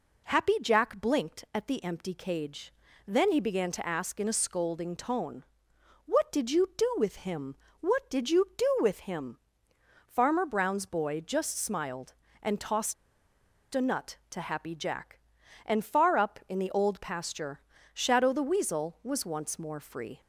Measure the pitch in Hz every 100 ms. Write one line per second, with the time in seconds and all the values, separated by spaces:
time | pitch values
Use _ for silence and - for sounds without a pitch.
0 | _ _ - 294 359 427 226 214 233 196
1 | 220 285 160 - - 214 - 262 180 170
2 | 185 175 185 170 147 143 - _ _ -
3 | - 214 403 311 180 185 180 175 170 170
4 | 185 - 208 220 - 180 170 165 175 170
5 | - 247 151 123 - _ _ _ _ _
6 | - 466 605 294 233 320 381 - 480 453
7 | 202 - 185 165 135 139 _ _ 330 523
8 | - 262 247 339 392 - 508 523 233 -
9 | - 165 131 113 _ _ _ _ _ _
10 | _ - 262 320 359 208 185 196 190 170
11 | 147 156 165 277 311 - - 180 143 131
12 | 123 _ _ _ - 202 - 214 214 -
13 | _ _ _ _ _ _ _ 269 254 170
14 | - - _ 190 170 156 165 165 170 -
15 | - - _ _ - - - 214 - 302
16 | 339 294 208 - - 190 190 196 202 190
17 | - 175 170 - 147 139 _ - - -
18 | - 247 254 269 277 392 320 156 156 -
19 | 240 277 175 151 151 - 156 151 - 135
20 | 110 127